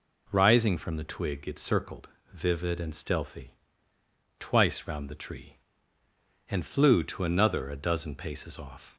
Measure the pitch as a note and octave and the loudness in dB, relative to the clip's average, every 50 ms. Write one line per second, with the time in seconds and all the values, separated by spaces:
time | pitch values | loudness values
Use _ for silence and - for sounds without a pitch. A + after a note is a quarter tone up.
0 | _ _ _ _ _ _ - G2 F#2+ G#2 A#2 A#2+ A2 A2 F2+ D#2 - E2+ E2 D#2 | _ _ _ _ _ _ 2 6 6 8 6 6 4 2 0 0 -2 -4 -6 -6
1 | D2+ - - - F#2 D2+ C#2+ C#2+ - - - - - - G#2+ G2 - - - C#2 | -6 -8 -6 -4 -2 -4 -4 -4 -6 -8 -8 -6 -2 0 0 0 0 -4 -12 -14
2 | - - _ _ _ _ - D#2+ E2 F2 F2 E2 F2 F2 F2 E2 E2+ D#2+ D#2 - | -14 -20 _ _ _ _ -12 -2 0 0 0 0 0 -4 -2 -2 -4 -4 -4 -6
3 | - - F#2 D#2+ D2 - - - C2+ B1+ _ _ _ _ _ _ _ _ _ _ | 0 0 0 0 0 -4 -10 -14 -16 -16 _ _ _ _ _ _ _ _ _ _
4 | _ _ _ _ _ _ _ _ - - - A#2 G#2 F2 - - - - D#2 D2+ | _ _ _ _ _ _ _ _ -6 2 4 4 4 4 2 -4 -6 -6 -6 -6
5 | D2 C#2 C#2+ - - - C#2+ C2+ B1+ C#2 - _ _ _ _ _ _ _ _ _ | -6 -8 -10 -12 -10 -12 -12 -12 -12 -20 -20 _ _ _ _ _ _ _ _ _
6 | _ _ _ _ _ _ _ _ _ _ G2+ F#2 D#2+ - - C3+ C#3+ D3 A#2 F2+ | _ _ _ _ _ _ _ _ _ _ -4 -4 -4 -2 2 4 6 6 6 6
7 | D#2 - - - F#2 E2+ F2 F#2 G#2+ G#2+ - D2 C2+ C#2 C#2+ C#2 C#2+ E2+ E2+ D#2+ | 4 -2 -4 -2 0 0 4 4 4 4 2 0 -4 -4 -6 -4 0 0 0 0
8 | D2+ D2+ C#2+ - - D#2 D2 D2 - E2 D#2 - D2 C#2 C2+ C#2+ - - - | -2 -6 -8 -8 -8 -8 -8 -8 -10 -10 -12 -12 -12 -12 -14 -16 -18 -20 -20